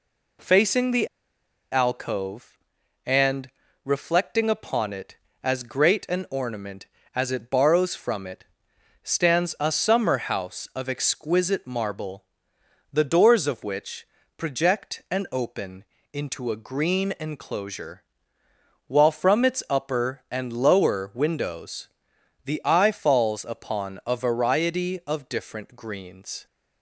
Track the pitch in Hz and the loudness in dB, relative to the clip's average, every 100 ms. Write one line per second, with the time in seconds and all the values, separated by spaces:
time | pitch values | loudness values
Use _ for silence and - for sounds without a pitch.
0 | _ _ _ _ - 185 214 254 254 240 | _ _ _ _ 4 4 6 2 2 0
1 | - _ _ _ _ _ _ 135 123 120 | -2 _ _ _ _ _ _ 0 2 0
2 | - 104 95 110 - _ _ _ _ _ | -4 -4 -4 -8 -16 _ _ _ _ _
3 | - 135 139 135 131 _ _ _ 135 139 | -2 2 2 0 -8 _ _ _ -2 -2
4 | - 170 - 226 220 214 - 127 107 98 | 2 0 2 0 0 -2 -2 -2 -2 -6
5 | - - _ _ 139 131 120 135 156 208 | -10 -20 _ _ -4 -4 -4 2 2 2
6 | - 180 180 135 123 107 98 95 - _ | -2 -6 -4 -6 -4 -6 -10 -12 -18 _
7 | _ 127 127 127 123 127 143 175 180 - | _ -4 -2 -4 0 4 4 4 2 -4
8 | - 104 95 92 _ _ _ _ _ _ | -4 -4 -6 -12 _ _ _ _ _ _
9 | - - 175 170 175 - 156 - - 233 | -6 2 4 2 0 -2 -2 0 4 4
10 | 202 131 - 104 92 - - 131 131 127 | 4 0 0 -2 -2 -10 -10 -8 -6 -2
11 | - - 151 180 175 190 - 123 107 101 | -2 -2 0 0 2 -2 -4 -4 -4 -4
12 | 98 98 _ _ _ _ _ _ _ 147 | -8 -10 _ _ _ _ _ _ _ 0
13 | 143 170 214 233 143 123 104 98 - - | 2 6 6 6 2 -4 -6 -6 -8 -14
14 | - _ _ - 156 127 170 208 - - | -16 _ _ -10 -8 0 2 2 -4 -14
15 | _ 190 190 - 120 - 95 95 _ _ | _ -6 -4 -4 -4 -6 -10 -12 _ _
16 | _ 143 143 - 120 110 107 135 160 185 | _ -8 -8 -6 -4 -4 -6 -2 0 0
17 | 196 - 156 151 - 110 101 - 80 92 | -2 -4 -8 -8 -8 -6 -6 -10 -12 -14
18 | _ _ _ _ _ _ _ _ _ 135 | _ _ _ _ _ _ _ _ _ 4
19 | 156 - 185 214 254 247 - 139 - 127 | 4 4 2 4 2 0 -2 -4 -2 -2
20 | 123 139 _ 127 127 117 131 190 156 101 | -2 -6 _ -6 -6 2 4 6 4 0
21 | 98 110 151 156 98 85 90 - - _ | -4 -2 -2 0 -4 -4 -10 -12 -12 _
22 | _ _ _ _ - 151 143 165 208 208 | _ _ _ _ -6 -2 2 4 4 2
23 | 156 131 110 107 - 117 - 107 98 95 | 2 4 2 -2 -6 -10 -4 -4 -4 -8
24 | - 123 123 117 120 143 170 165 180 180 | -4 -2 0 2 2 2 0 -2 -4 -6
25 | - 151 135 113 - 110 104 117 113 98 | -4 -6 -4 -6 -6 -12 -12 -14 -10 -8
26 | 92 95 - - - _ _ _ | -10 -16 -14 -14 -14 _ _ _